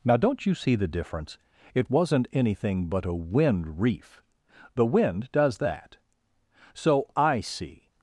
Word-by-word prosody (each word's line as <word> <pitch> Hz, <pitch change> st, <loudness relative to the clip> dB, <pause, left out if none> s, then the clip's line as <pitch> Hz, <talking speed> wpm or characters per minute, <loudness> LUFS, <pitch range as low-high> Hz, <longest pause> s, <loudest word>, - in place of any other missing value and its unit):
'Now 120 Hz, 0 st, +5 dB
don't 245 Hz, -, +1 dB
you 190 Hz, -3 st, +2 dB
see 130 Hz, -5 st, +1 dB
the 100 Hz, -4 st, -1 dB
difference? 85 Hz, -3 st, -7 dB, 0.4 s
It 125 Hz, -, +1 dB
wasn't 145 Hz, -2 st, +3 dB
anything 100 Hz, -, 0 dB
but 95 Hz, +3 st, -3 dB
a 90 Hz, -, -3 dB
wind 85 Hz, -, 0 dB
reef. 115 Hz, -4 st, -2 dB, 0.5 s
The 120 Hz, -2 st, +3 dB
wind 115 Hz, 0 st, +1 dB
does 145 Hz, -7 st, +2 dB
that.' -, -, -5 dB, 0.8 s
'So -, -, +1 dB
I -, -, +4 dB
see -, -, -10 dB
115 Hz, 150 wpm, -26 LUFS, 90-135 Hz, 0.8 s, Now